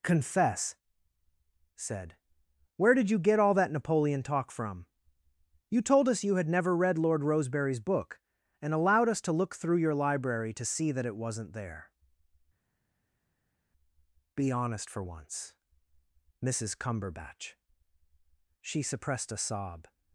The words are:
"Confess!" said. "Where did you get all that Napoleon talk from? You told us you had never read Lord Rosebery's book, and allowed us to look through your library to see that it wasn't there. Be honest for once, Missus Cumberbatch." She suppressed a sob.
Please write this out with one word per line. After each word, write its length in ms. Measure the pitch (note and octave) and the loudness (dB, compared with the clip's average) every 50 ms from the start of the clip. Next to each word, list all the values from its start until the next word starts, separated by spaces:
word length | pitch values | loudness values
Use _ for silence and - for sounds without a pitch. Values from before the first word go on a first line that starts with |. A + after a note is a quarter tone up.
| - | 2
"Confess!" 720 | - F3 D#3 B2+ - - F#3+ E3+ B2+ F#2+ - - - - _ _ _ _ _ _ _ _ _ _ _ _ _ _ _ _ _ _ _ _ | 2 2 2 2 0 2 2 2 2 2 -2 -6 -6 -8 _ _ _ _ _ _ _ _ _ _ _ _ _ _ _ _ _ _ _ _
said. 420 | - - - A#2+ F#2+ F2+ E2 - _ _ _ _ _ _ _ _ _ _ _ _ | -14 -10 -8 -8 -8 -10 -12 -16 _ _ _ _ _ _ _ _ _ _ _ _
"Where 180 | - F3+ A3+ C4 | 2 4 6 6
did 140 | C4+ A3+ F#3+ | 6 4 4
you 80 | A3 G3+ | 2 4
get 200 | D#3+ G#3 G#3+ G#3+ | 4 4 6 6
all 140 | G#3 G3+ G3 | 6 6 6
that 180 | G3 F#3 - | 4 2 2
Napoleon 520 | D3+ D3 - - E3 D#3 D3+ D3 C#3+ C#3 B2+ | 0 -4 0 2 2 4 4 2 0 -2 -2
talk 260 | - D3 C#3 B2+ - | -2 -2 -2 -2 -4
from? 380 | - - A#2 G#2 F#2+ F2+ E2+ _ _ _ _ _ _ _ _ _ _ _ _ _ _ _ _ _ | -6 -6 -6 -6 -6 -10 -14 _ _ _ _ _ _ _ _ _ _ _ _ _ _ _ _ _
You 120 | G#3+ B3 | -2 -2
told 280 | - - C#4 C#4 C#4 B3+ | 2 4 4 4 6 4
us 140 | A#3 - - | 0 0 0
you 120 | G3+ G3 | 0 2
had 140 | F3+ F3 D#3 | 2 2 2
never 260 | E3+ F3+ E3 F3+ F3+ | 0 2 2 2 2
read 220 | E3+ F3+ F#3 F3+ | 2 2 2 2
Lord 260 | D#3+ D#3+ D#3+ D#3+ D3+ C#3+ | 2 2 2 2 2 2
Rosebery's 560 | D3+ D3+ D#3 D3 B2+ C3 D3 C#3+ C3+ C3 A#2 | 2 2 2 0 0 -2 0 0 0 -2 -2
book, 400 | G#2 F3+ F#3+ C#3 - _ - _ _ _ _ _ _ _ _ _ | -2 -2 -2 -2 -2 _ -14 _ _ _ _ _ _ _ _ _
and 120 | - D3+ D#3 | -4 -2 0
allowed 360 | D#3+ E3 F#3+ G#3 A3+ A#3+ A#3 | 2 4 4 4 4 4 2
us 120 | G#3+ - | 0 -2
to 100 | - - | -2 0
look 240 | D#3+ D#3+ F#3+ - - | 0 0 0 -2 -4
through 220 | - - E3 F3 | -6 0 2 2
your 180 | F3 D#3+ D#3 D3+ | 4 4 2 2
library 580 | C#3+ C#3+ C#3+ C#3+ C#3 B2+ C3 A#2+ A2+ A2+ A2+ A2 | 2 2 0 0 0 0 -2 -2 -2 -2 -4 -6
to 120 | - A#2+ | -6 -6
see 260 | - - - D#3+ D#3 | -4 -2 0 -2 0
that 140 | C3+ B2+ A#2+ | 0 -2 -2
it 100 | A#2+ G2+ | -4 -4
wasn't 380 | A2 A2+ A#2 G#2+ A2+ A2 D#2 F2+ | -4 -6 -6 -6 -6 -10 -10 -10
there. 380 | A2 G2+ F2 D#2+ D#2 - _ _ _ _ _ _ _ _ _ _ _ _ _ _ _ _ _ _ _ _ _ _ _ _ _ _ _ _ _ _ _ _ _ _ _ _ _ _ _ _ _ _ _ _ _ _ _ _ _ _ | -10 -10 -10 -12 -14 -16 _ _ _ _ _ _ _ _ _ _ _ _ _ _ _ _ _ _ _ _ _ _ _ _ _ _ _ _ _ _ _ _ _ _ _ _ _ _ _ _ _ _ _ _ _ _ _ _ _ _
Be 160 | - C#3 C3+ | -2 0 0
honest 380 | B2+ B2 B2 A#2+ A2+ G2+ - - | 2 0 0 -2 -2 -4 -6 -8
for 140 | - G#2+ | -8 -8
once, 560 | F#2+ F2 E2 E2 D2+ _ - - - - _ _ _ _ _ _ _ _ _ - _ _ _ _ _ _ _ _ | -8 -8 -10 -14 -14 _ -12 -12 -12 -14 _ _ _ _ _ _ _ _ _ -20 _ _ _ _ _ _ _ _
Missus 340 | - B2+ B2 - A2+ G2+ - | -4 -2 -2 -2 -4 -6 -8
Cumberbatch." 800 | _ - C3 A#2 A2 G2+ F#2+ D#2+ E2+ D#2 - - _ - - - _ _ _ _ _ _ _ _ _ _ _ _ _ _ _ _ _ _ _ _ _ | _ -4 -4 -4 -4 -4 -6 -10 -10 -14 -16 -16 _ -16 -16 -16 _ _ _ _ _ _ _ _ _ _ _ _ _ _ _ _ _ _ _ _ _
She 200 | _ - - D#3 | _ -6 -4 -4
suppressed 500 | C3+ - - A#2 - - C3+ A#2+ - - | -4 -4 -6 -6 -4 -6 -4 -4 -6 -8
a 60 | A2 | -6
sob. 500 | G#2 - - A2+ G2+ G2 F#2 E2+ E2 D#2+ - _ _ _ _ | -6 -4 -4 -4 -6 -6 -8 -10 -12 -18 -20 _ _ _ _